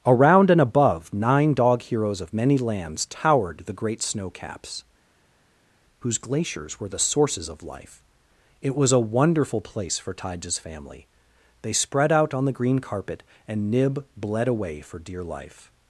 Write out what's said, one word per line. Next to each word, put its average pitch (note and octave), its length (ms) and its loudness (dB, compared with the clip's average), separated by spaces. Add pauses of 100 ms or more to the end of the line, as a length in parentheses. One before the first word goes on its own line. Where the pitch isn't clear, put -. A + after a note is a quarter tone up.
Around D3+ 460 8
and E3+ 100 8
above A#2+ 540 2
nine C#3 400 2
DOG B2 300 2
HEROES G#2 380 -2
OF E2+ 120 -10
MANY B2+ 240 2
LANDS G#2 480 -4
towered A#2 640 0
the G2 120 -10
great A2+ 220 -4
snow G2 300 -6
caps, - 520 -14 (1160)
whose A#2 180 -4
glaciers B2 640 -6
were G2+ 80 -8
the F2 100 -10
sources C#3 480 0
of - 160 -14
life. C2+ 400 -16 (580)
It C3+ 140 -2
was C#3 160 4
a B2+ 80 6
wonderful B2 600 2
place - 380 -8
for F#2+ 140 -10
Tige's F2 460 -8
family. C#2+ 480 -16 (540)
They A2+ 100 -6
spread C#3+ 400 0
out D#3 220 2
on C3 100 -2
the C#3 80 2
green B2 280 0
carpet G2 440 -8 (240)
and G#2+ 240 -4
nib C3+ 340 0 (120)
bled A2 320 -2
away F2+ 320 -4
for F2 180 -14
dear F2+ 240 -10
life. D2 480 -14 (180)